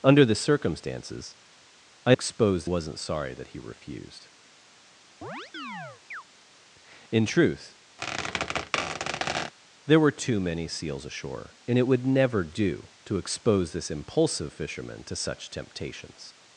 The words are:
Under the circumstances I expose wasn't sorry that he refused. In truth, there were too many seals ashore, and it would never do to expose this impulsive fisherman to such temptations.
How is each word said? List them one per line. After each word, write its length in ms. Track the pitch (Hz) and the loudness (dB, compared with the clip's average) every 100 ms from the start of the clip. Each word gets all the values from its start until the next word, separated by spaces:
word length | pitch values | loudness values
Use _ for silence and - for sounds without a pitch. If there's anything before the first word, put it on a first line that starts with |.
Under 220 | 135 143 | 10 8
the 100 | 123 | 8
circumstances 1000 | 107 - 147 95 78 - 64 - 62 - - _ _ _ _ _ _ | 6 2 2 0 -4 -6 -8 -10 -12 -14 -18 _ _ _ _ _ _
I 100 | - | 4
expose 560 | 127 - - 107 90 | 4 2 2 2 4
wasn't 360 | 82 87 78 - | 0 -2 -2 -10
sorry 340 | - 78 67 | -6 -6 -6
that 140 | 62 - | -10 -14
he 120 | 69 | -14
refused. 680 | 57 57 - 58 50 - - _ _ - - _ _ _ _ _ 403 605 523 1077 1077 906 659 508 _ - 988 _ _ - _ - - - - | -14 -16 -14 -14 -14 -20 -20 _ _ -20 -20 _ _ _ _ _ -14 -14 -14 -12 -10 -10 -12 -18 _ -16 -16 _ _ -20 _ -20 -20 -20 0
In 160 | 113 | 2
truth, 520 | 107 - 127 71 - - _ - - - - - - - 71 - 69 69 - - - 95 - - - - - | 4 4 2 2 -12 -20 _ -12 -8 -6 -6 -6 -6 -6 -6 -6 -6 -6 -8 -6 -4 -4 -6 -12 -20 -14 4
there 120 | 160 | 6
were 140 | 151 | 6
too 260 | - - 107 | 2 -2 0
many 300 | 90 82 80 | 0 -4 -6
seals 360 | - 80 69 | -6 -6 -6
ashore, 520 | 69 - 71 65 - - - | -10 -12 -10 -10 -12 -14 0
and 100 | 123 | 2
it 120 | 123 | 4
would 180 | 127 127 | 2 4
never 380 | 135 131 113 | 4 4 2
do 420 | 82 80 101 57 - - | -2 0 0 -2 -10 -20
to 140 | - 98 | -4 -4
expose 560 | - - 120 98 87 | -4 -2 2 4 2
this 180 | 85 - | -6 -8
impulsive 600 | 76 76 - 160 - 71 | -8 -4 0 0 0 -8
fisherman 500 | - 76 - 60 57 | -8 -10 -8 -12 -14
to 140 | 64 90 | -10 -8
such 340 | - 62 - | -6 -8 -10
temptations. 840 | - - - 71 - - - - - - | -12 -12 -10 -10 -12 -18 -20 -20 -20 -20